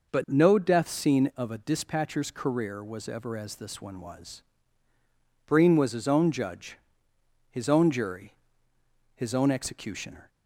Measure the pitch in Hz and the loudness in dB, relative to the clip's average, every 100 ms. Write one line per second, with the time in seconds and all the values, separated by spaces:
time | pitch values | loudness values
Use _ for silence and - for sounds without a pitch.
0 | _ 139 - 135 170 208 180 175 - - | _ -4 0 4 6 6 4 2 2 -2
1 | 151 139 135 - 117 110 - 151 - 160 | 2 4 2 -2 -8 -8 -6 -6 -4 -6
2 | 151 151 139 - 143 123 104 101 104 110 | -4 -6 -8 -6 -4 -4 -6 -8 -12 -12
3 | 113 113 117 113 107 - 104 - 104 92 | -10 -10 -8 -10 -10 -12 -14 -14 -14 -14
4 | 87 85 - - _ _ _ _ _ _ | -16 -18 -20 -20 _ _ _ _ _ _
5 | _ _ _ _ _ 151 175 160 131 117 | _ _ _ _ _ 6 6 6 4 -2
6 | 123 143 170 127 98 90 - - _ _ | 0 2 2 0 -8 -8 -18 -20 _ _
7 | _ _ _ _ _ 127 117 151 170 123 | _ _ _ _ _ -8 2 4 4 2
8 | 101 90 104 _ _ _ _ _ _ _ | -6 -8 -16 _ _ _ _ _ _ _
9 | _ _ 120 127 139 131 - - 113 87 | _ _ -4 0 0 0 -6 -12 -12 -12
10 | - - - _ | -14 -16 -20 _